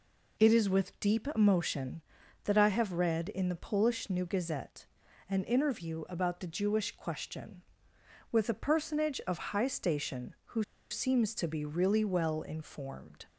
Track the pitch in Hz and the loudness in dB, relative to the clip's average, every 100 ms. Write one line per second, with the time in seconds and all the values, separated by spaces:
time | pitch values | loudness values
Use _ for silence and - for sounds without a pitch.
0 | _ _ _ _ 214 226 202 190 190 _ | _ _ _ _ 6 6 4 2 0 _
1 | 202 220 277 220 202 185 - 151 131 160 | 0 0 0 4 4 4 0 -4 -6 -8
2 | _ - - _ - 202 208 196 208 175 | _ -20 -20 _ 2 4 4 2 0 0
3 | 175 165 165 - 180 180 - 202 226 233 | 0 0 -2 -2 -2 -4 -2 2 2 0
4 | - 180 180 185 165 147 - - - _ | -4 -2 0 -2 -2 -4 -6 -16 -20 _
5 | _ - - 190 - 254 302 220 165 160 | _ -20 -2 -2 2 2 2 -2 -4 -6
6 | - 175 180 175 175 - 208 214 208 - | -6 -2 -2 -2 -8 -2 0 0 -2 -6
7 | - 156 - - - 180 - _ _ _ | -6 -6 -8 -10 -12 -14 -20 _ _ _
8 | - - - 226 214 208 - 311 - 302 | -20 -20 0 0 2 -2 2 2 2 -2
9 | 311 262 - 175 - 202 262 - 185 147 | -2 -2 -4 -4 -2 -2 -2 0 -2 -2
10 | - 127 123 - - 226 208 _ _ - | -4 -6 -8 -14 -6 -4 -4 _ _ -4
11 | 254 254 214 - 160 151 147 156 185 214 | 0 2 2 0 -2 -2 -2 2 2 4
12 | 214 180 160 156 - 156 - - 135 135 | 2 2 2 0 -4 -8 -8 -10 -8 -10
13 | 143 151 - | -14 -18 -20